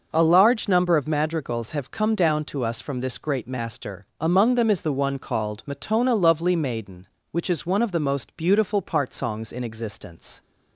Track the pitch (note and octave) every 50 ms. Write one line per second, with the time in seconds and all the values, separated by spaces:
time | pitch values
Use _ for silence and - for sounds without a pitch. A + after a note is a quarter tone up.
0 | _ _ - D#3 E3 D#3+ E3+ F#3 G3+ A3+ B3 G#3+ - - F#3+ F3+ F3+ E3 E3+ D3+
1 | B2+ C#3 D#3 D3 D3+ D#3 D#3+ D#3+ C#3 - B2 A#2+ A2+ - - D3+ C3 - - -
2 | G#3+ A3 A3 G3 F3 D#3 D3+ D3+ D3+ - - C#3+ A#2+ A2+ A#2 - - - C3+ B2+
3 | B2 B2+ - - - D3+ C#3 C3 - B2 C3 B2+ A#2 A#2 - - - A2+ F#2+ F#2
4 | G2 _ _ _ D#3 E3 F3 F#3 G#3+ B3 B3+ A#3+ A#3 A3 G3+ - - D#3+ C#3 C3+
5 | C#3 C#3 C#3 C3+ - - B2+ A2+ G#2+ G#2+ G#2+ G#2 _ - C#3+ _ - - G#3+ A3+
6 | B3 B3+ A#3+ G#3 F3 E3 E3 D3 E3 F3+ F3+ E3+ D3+ C3 A#2 A2+ G#2+ - F#2 F2+
7 | F#2 _ _ _ _ _ - E3+ - - F3 D3 - E3+ F#3 G#3 A#3 G#3 E3+ E3
8 | D3+ C#3 C#3 C3+ - _ _ - D#3+ F3 G3 G#3 G#3 - - G3+ - - - D3+
9 | C3+ - - - C#3+ A#2 G#2+ A2 A2+ - - B2 B2 A2+ A2+ A2 A#2 G#2 - -
10 | - F#2 E2 - - - - - _ _ _ _ _ _ _